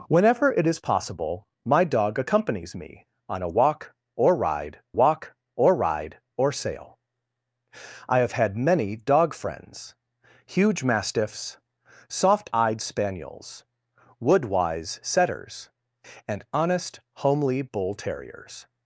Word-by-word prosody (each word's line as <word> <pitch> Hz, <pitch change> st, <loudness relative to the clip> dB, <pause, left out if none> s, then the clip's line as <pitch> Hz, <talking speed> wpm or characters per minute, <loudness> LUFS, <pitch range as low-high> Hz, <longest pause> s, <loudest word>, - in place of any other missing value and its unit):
Whenever 235 Hz, -, +5 dB
it 170 Hz, -, +1 dB
is 165 Hz, 0 st, +1 dB
possible, -, -, -3 dB, 0.2 s
my 175 Hz, -, +5 dB
dog 105 Hz, -, 0 dB
accompanies 130 Hz, -, -1 dB
me -, -, -15 dB, 0.2 s
on 95 Hz, -, -5 dB
a 90 Hz, -, -4 dB
walk 85 Hz, -, +1 dB, 0.2 s
or -, -, +5 dB
ride 75 Hz, 0 st, -3 dB
walk -, -, +2 dB, 0.2 s
or -, -, +6 dB
ride 75 Hz, +1 st, -3 dB, 0.2 s
or 140 Hz, +3 st, +2 dB
sail. 135 Hz, -, -7 dB, 1.1 s
I 125 Hz, -, +4 dB
have 120 Hz, -1 st, +2 dB
had 105 Hz, -1 st, 0 dB
many 125 Hz, -, +1 dB
dog 140 Hz, +7 st, +3 dB
friends -, -, -11 dB, 0.5 s
huge 190 Hz, -4 st, +2 dB
mastiffs, 105 Hz, -3 st, -2 dB, 0.5 s
soft 205 Hz, +2 st, +2 dB
eyed 115 Hz, -1 st, +2 dB
spaniels, 95 Hz, -4 st, -6 dB, 0.6 s
wood 175 Hz, +8 st, +4 dB
wise 85 Hz, -6 st, -2 dB
setters -, -, -1 dB, 0.6 s
and 105 Hz, -1 st, -6 dB
honest, 175 Hz, +4 st, -1 dB
homely 140 Hz, -1 st, +1 dB
bull 100 Hz, -7 st, -5 dB
terriers. -, -, -10 dB
125 Hz, 120 wpm, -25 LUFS, 100-165 Hz, 1.1 s, or